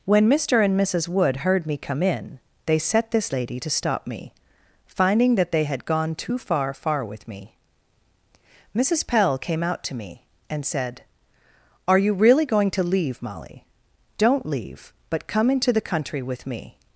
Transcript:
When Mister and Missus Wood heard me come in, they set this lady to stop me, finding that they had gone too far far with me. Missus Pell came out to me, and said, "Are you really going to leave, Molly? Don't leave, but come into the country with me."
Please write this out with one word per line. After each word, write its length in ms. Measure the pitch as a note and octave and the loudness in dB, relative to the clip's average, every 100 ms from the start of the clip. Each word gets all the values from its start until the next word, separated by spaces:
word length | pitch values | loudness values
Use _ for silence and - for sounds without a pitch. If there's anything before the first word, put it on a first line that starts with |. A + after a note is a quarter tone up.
When 220 | - G#3 G#3+ | 4 4 6
Mister 340 | D4+ - A#3 | 4 4 2
and 140 | G3+ | 4
Missus 320 | F#3+ G3 F3 E3 | 2 2 0 -2
Wood 300 | F#3 D#3 C3 | 2 2 2
heard 300 | F#3 F#3 D#3 | 0 0 0
me 100 | D3 | -6
come 240 | - C#3 | -4 0
in, 380 | F#3 B2 - B2+ _ _ | 0 -2 -6 -16 _ _
they 140 | - D#3+ | 0 0
set 320 | - A3 A3+ | 2 0 0
this 240 | A3+ - | -2 -2
lady 260 | C3+ A#2+ B2 | -4 -4 -6
to 140 | D3+ | -4
stop 360 | - D#3+ C3+ - | -4 -2 -4 -6
me, 280 | A2+ - _ _ _ _ _ | -10 -12 _ _ _ _ _
finding 520 | _ - F#3 G#3+ B3 A3+ | _ 0 2 4 4 4
that 160 | F3 | 2
they 120 | D#3+ | 0
had 220 | D3 C3+ - | 0 -4 -2
gone 280 | D#3+ D#3+ | -2 -2
too 220 | D#3+ - B3 | -6 -6 -6
far 380 | - D#3 C3+ | -2 -2 -2
far 280 | C#3 D#3+ D3 | -4 -2 -2
with 240 | A2 A2 - | -4 -8 -12
me. 280 | G2 G2+ _ _ _ _ _ _ _ _ _ _ - _ | -14 -16 _ _ _ _ _ _ _ _ _ _ -20 _
Missus 280 | G#3+ C4 D#4+ | -2 0 -2
Pell 360 | - A#3 F3+ C3 | 0 2 2 0
came 240 | - D#3+ | -2 -2
out 200 | E3+ - | -2 -4
to 100 | - | -6
me, 260 | B2+ G2 - _ _ _ | -8 -8 -14 _ _ _
and 160 | D3+ C#3 | -6 -4
said, 340 | C#3+ B2+ A#2+ - _ _ _ _ _ _ _ - | -4 -6 -10 -20 _ _ _ _ _ _ _ 2
"Are 80 | F#3+ | 2
you 160 | G3+ | 2
really 320 | F#3+ A3 C#4 | 4 6 6
going 260 | D4+ G#3+ G3+ | 4 2 2
to 100 | - | 0
leave, 400 | F3 F#3+ D3+ B2 | 0 0 0 -4
Molly? 420 | A2+ F#2+ C2+ - _ _ _ _ _ - | -8 -8 -14 -18 _ _ _ _ _ 0
Don't 260 | A3 C4+ | 2 2
leave, 480 | D#3 C#3 F#2+ - - _ _ | -2 -4 -6 -14 -18 _ _
but 180 | D#3+ - | -6 -2
come 220 | G#3+ A#3 | 0 2
into 240 | C4+ B3+ | 2 2
the 80 | A3 | 0
country 400 | - E3 C#3+ C#3+ | 0 -4 -4 -6
with 240 | B2+ B2+ | -6 -6
me." 320 | C3+ A#2 - _ _ | -6 -10 -10 _ _